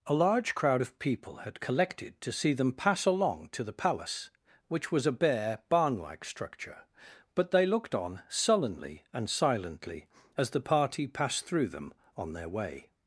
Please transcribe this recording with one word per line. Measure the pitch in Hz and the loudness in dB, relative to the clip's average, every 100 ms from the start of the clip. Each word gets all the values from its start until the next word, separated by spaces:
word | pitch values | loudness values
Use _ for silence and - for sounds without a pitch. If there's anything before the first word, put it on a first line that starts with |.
| - | 2
A | |
large | 151 175 233 233 | 4 4 2 0
crowd | - 147 127 | 0 2 2
of | 123 _ | 0 _
people | 139 120 - - | -2 -2 -6 -12
had | - - | -12 -8
collected | - 131 180 - 90 - | -2 0 0 -2 -14 -10
to | - | -8
see | - 156 | 0 0
them | 135 131 | 2 0
pass | 127 202 190 | 2 0 4
along | 196 185 180 82 - | 2 2 0 -2 -10
to | - | -8
the | 107 | -8
palace, | - 185 131 85 - - _ _ _ _ | 0 0 0 -6 -10 -12 _ _ _ _
which | 165 - | -4 0
was | 160 139 | 2 2
a | |
bare, | 123 160 120 107 110 _ | 2 2 4 0 -4 _
barn | 170 156 110 | 4 4 0
like | 76 78 | -4 -12
structure, | - - - - - - - _ - - _ | -12 -10 -10 -10 -14 -16 -20 _ -20 -20 _
but | - 180 | 0 4
they | 185 185 | 4 4
looked | 226 - 101 | 2 0 -4
on | 87 92 - | -4 -8 -8
sullenly | - - 214 127 87 69 78 _ | -2 4 4 2 -4 -10 -14 _
and | 127 104 | -6 -4
silently | - 151 113 90 82 - 80 - - _ - | 2 2 2 -2 -8 -10 -12 -14 -20 _ -2
as | 131 | 0
the | 139 | -2
party | 131 151 139 - 139 | 2 2 2 -2 -6
passed | - 139 - - | -2 -2 -2 -2
through | 170 107 | -2 -2
them | 73 71 - _ - | -4 -12 -14 _ -10
on | 82 | -8
their | 82 82 | -6 -6
way. | 101 95 69 - _ | -6 -6 -8 -16 _